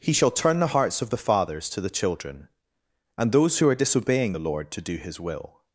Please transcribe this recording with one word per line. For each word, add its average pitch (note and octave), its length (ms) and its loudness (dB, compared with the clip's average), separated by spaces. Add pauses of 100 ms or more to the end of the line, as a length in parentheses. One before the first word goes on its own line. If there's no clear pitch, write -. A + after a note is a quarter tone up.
He D#3+ 120 0
shall C3+ 180 4
turn E3 280 2
the E3 140 0
hearts C3 300 0
of A2+ 80 -6
the B2 120 -4
fathers E2+ 460 0
to - 100 -6
the F#2+ 100 -2
children, C#2+ 580 -4 (720)
and A#2 120 2
those D#3 280 4
who D#3 100 4
are C3 60 4
disobeying B2+ 600 0
the E2+ 80 -4
Lord D2+ 340 -4
to F2+ 100 -10
do E2+ 160 -6
his E2 240 -12
will." D#2+ 400 -10 (120)